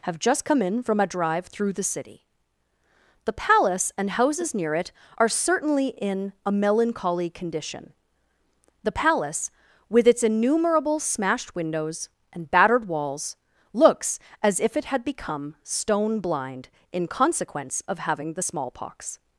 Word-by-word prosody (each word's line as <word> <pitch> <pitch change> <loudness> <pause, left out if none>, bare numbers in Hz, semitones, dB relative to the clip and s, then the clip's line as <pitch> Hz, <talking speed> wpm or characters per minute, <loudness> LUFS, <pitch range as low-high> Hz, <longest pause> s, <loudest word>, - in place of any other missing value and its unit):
Have 180 -2 -4
just 245 - +2
come 290 -6 +3
in 200 +7 -1
from 220 -4 0
a 200 - +4
drive 170 -1 -2
through 205 -1 -3
the 200 - -6
city. - - -4 1.0
The - - -2
palace 390 - +4
and 200 0 -2
houses 295 - +1
near 160 -6 -2
it 175 +2 -3 0.3
are 230 0 +5
certainly 295 - +2
in 195 -3 -5
a 200 - -1
melancholy 200 -4 +1
condition. 165 -3 -9 0.9
The - - 0
palace, 320 0 +1 0.4
with 240 +1 +5
its 240 0 +7
innumerable 300 +7 +2
smashed 225 -5 -1
windows 160 -1 -5 0.2
and 170 -5 -12
battered 215 +5 +6
walls, 145 -2 -4 0.4
looks 310 +9 +5 0.2
as 205 -4 +3
if 225 - 0
it 300 - -1
had 270 -4 -2
become 155 - -7
stone 215 +1 0
blind 130 -8 -5 0.2
in 175 -1 -3
consequence 210 - -1
of 195 - -5
having 155 0 -3
the 185 - -3
smallpox. 150 -8 -6
200 Hz, 140 wpm, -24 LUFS, 170-245 Hz, 1.0 s, its